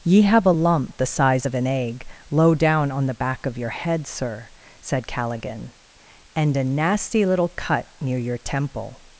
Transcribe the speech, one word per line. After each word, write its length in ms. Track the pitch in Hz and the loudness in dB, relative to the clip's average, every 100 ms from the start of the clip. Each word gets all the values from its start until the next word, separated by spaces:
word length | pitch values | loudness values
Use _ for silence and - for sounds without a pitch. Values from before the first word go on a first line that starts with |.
"Ye 200 | 165 196 | 6 6
have 220 | 202 226 | 6 4
a 60 | 185 | 4
lump 480 | 160 170 165 123 - | 4 2 2 -2 -4
the 80 | 127 | -4
size 400 | - 135 131 | 2 2 2
of 100 | 127 | 0
an 120 | 127 127 | -2 -2
egg 400 | 135 120 123 - - - | -2 -4 -6 -14 -16 -2
low 240 | 147 165 | 4 4
down 380 | 156 156 156 143 | 4 4 2 0
on 140 | 139 135 | 0 -2
the 80 | |
back 320 | 123 127 127 135 | -2 -4 -4 -6
of 120 | 120 | -6
your 120 | 117 | -6
head, 360 | - 170 165 143 | -6 -2 -2 -4
sir," 440 | - 123 110 117 - - - | -6 -6 -6 -14 -20 -20 -20
said 280 | - 135 117 | -4 -4 -4
Callaghan. 640 | - 120 117 - 113 117 - _ _ - - - - | -4 -4 -4 -8 -10 -12 -16 _ _ -20 -20 -8 -2
"And 220 | 151 139 | 0 2
a 80 | |
nasty 600 | 131 139 160 208 - 220 | 0 0 0 0 0 0
little 280 | 196 185 175 - | 2 2 0 -4
cut 300 | - 139 - - | -2 -2 -2 -8
near 180 | 131 127 | -4 -2
your 200 | 120 120 | -2 -6
temple." 640 | - 139 143 117 107 117 - | -4 -4 -4 -6 -10 -14 -20